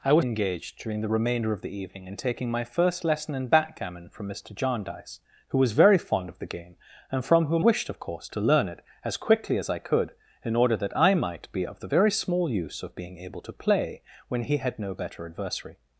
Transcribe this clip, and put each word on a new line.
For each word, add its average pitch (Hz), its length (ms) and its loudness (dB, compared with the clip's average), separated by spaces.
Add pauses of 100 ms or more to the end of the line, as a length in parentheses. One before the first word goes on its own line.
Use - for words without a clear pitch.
I 139 100 4
was 160 120 4
engaged 104 580 -2
during 107 220 -4
the 107 100 -2
remainder 113 440 0
of 101 80 -4
the 82 120 -8
evening 95 360 -8
in 101 80 -8
taking 123 340 -2
my 117 140 -2
first 175 400 0
lesson 156 280 0
in 131 140 -2
backgammon 92 640 0
from - 180 -8
Mister - 260 -10
Jarndyce, 104 680 -4 (280)
who - 80 0
was 131 140 4
very 175 260 8
fond 92 320 -2
of - 100 -14
the - 140 -8
game 87 220 -10 (380)
and 131 100 0
from 165 220 4
whom 165 200 2
wished 208 320 2
of - 80 -10
course - 300 -8
to 104 120 -4
learn 120 260 4
it 85 120 -8 (260)
as - 140 -4
quickly 185 400 2
as 90 100 -4
I 87 80 0
could - 360 0 (300)
in 113 120 -2
order 117 220 4
that 95 200 -4
I 175 160 4
might 90 400 -2
be 92 140 0
of - 140 -12
the 95 60 -8
very 175 260 2
small 175 380 -2
use 90 340 -4
of 87 120 -10
being 87 240 -10
able - 220 -10
to - 120 -10
play 143 480 -2 (280)
when 120 160 -2
he 139 140 0
had 127 200 -4
no 98 160 -4
better 85 320 -8
adversary. 87 540 -8 (180)